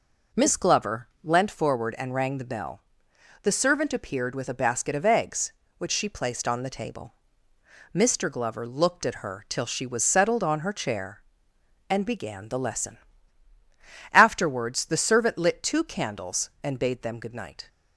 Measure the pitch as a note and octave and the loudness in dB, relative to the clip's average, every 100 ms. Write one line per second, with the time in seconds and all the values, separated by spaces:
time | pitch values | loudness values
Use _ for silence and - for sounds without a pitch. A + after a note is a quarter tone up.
0 | _ _ _ - - - F#3 C#3+ G2+ A2+ | _ _ _ 2 2 2 4 4 4 -6
1 | - _ D3+ E3+ G#3 - D3+ B2+ A2+ A2+ | -10 _ 2 4 4 0 0 2 -2 -4
2 | C3 C3 C3 C3+ B2 A#2 D#2 - _ _ | -4 -2 -2 -4 -6 -6 -6 -10 _ _
3 | _ _ - - G#3 - C4 C#4+ D4+ B3 | _ _ -20 -4 -2 2 2 2 0 -2
4 | - C3+ B2 C3+ C3 B2+ B2 B2 - C#3+ | -4 -2 -2 -4 -8 0 0 2 -2 0
5 | G3 A3 G2+ - - _ _ _ E3+ - | 4 2 2 -6 -6 _ _ _ -4 -2
6 | - - B2+ A#2+ - A#2+ C3 - A2+ - | -4 -4 -4 -2 -2 -2 -4 -8 -10 -10
7 | - _ _ _ _ _ _ - - E3 | -16 _ _ _ _ _ _ -20 -6 2
8 | A#3+ - F3 C3+ A#2 A2+ A#2+ C3 E3+ F3 | 2 2 -4 -2 -4 -4 -8 2 0 2
9 | C3+ - G#2+ F#2+ - - A#2+ - B2+ A#2+ | -6 -4 -8 -8 -6 -6 -4 -6 -6 -2
10 | - F#3+ G3+ A#3 F3 D#3 F3 G3+ - G#2+ | 2 4 4 2 0 0 -2 -4 -4 -4
11 | F#2+ G#2 _ _ _ _ _ _ _ G3 | -6 -14 _ _ _ _ _ _ _ -2
12 | G3 A3 G#2+ G2 A2 B2+ B2+ G#2+ - A2+ | 0 -4 -6 -10 -6 -2 -2 -4 -8 -10
13 | _ _ _ _ _ - _ _ - - | _ _ _ _ _ -20 _ _ -20 -20
14 | - F#3+ A3 - E3+ B2+ A#2 C3 - D#3+ | 4 8 8 6 -2 0 -2 -4 -2 -2
15 | - A3+ A3+ - E3+ - - D4+ D#4+ - | 4 4 4 2 0 0 -2 -2 -2 -4
16 | A#2+ G#2 F2+ - - _ C#3+ C3 B2+ B2 | -4 -4 -6 -6 -6 _ -6 -2 -2 -2
17 | A2+ A2+ A2+ A#2 F2 D2 - _ _ | -6 -8 -10 -10 -12 -14 -20 _ _